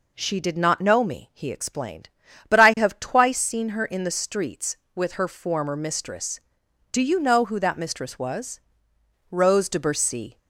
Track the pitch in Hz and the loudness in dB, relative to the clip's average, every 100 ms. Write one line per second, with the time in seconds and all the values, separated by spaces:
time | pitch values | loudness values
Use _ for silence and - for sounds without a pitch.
0 | _ - - 190 175 165 170 175 196 226 | _ -10 -6 -4 -4 0 2 2 4 4
1 | 214 92 - _ 147 95 - 151 117 80 | 2 -6 -14 _ -8 -6 -8 -8 -8 -10
2 | - _ _ - _ 220 220 220 208 - | -20 _ _ -20 _ 8 8 6 -2 -2
3 | - 254 254 254 - 226 226 208 220 185 | 0 4 4 2 -4 -4 -6 -6 -6 -4
4 | 185 - - 214 147 - - - _ - | -4 -4 -6 -6 -6 -6 -10 -10 _ -4
5 | 180 - 185 - 180 160 147 143 156 156 | -4 -2 -6 -4 -4 -2 -2 -4 -4 -6
6 | - 87 - - _ _ _ _ _ 247 | -8 -10 -10 -10 _ _ _ _ _ -2
7 | 262 359 269 240 214 214 185 151 165 - | 0 2 4 4 2 -2 -2 -4 -8 -8
8 | 131 - 127 165 254 - _ _ _ _ | -10 -6 -6 -6 -10 -16 _ _ _ _
9 | _ _ _ 180 185 202 190 170 151 147 | _ _ _ 2 4 4 2 -2 -2 0
10 | - 123 110 _ | -2 -4 -10 _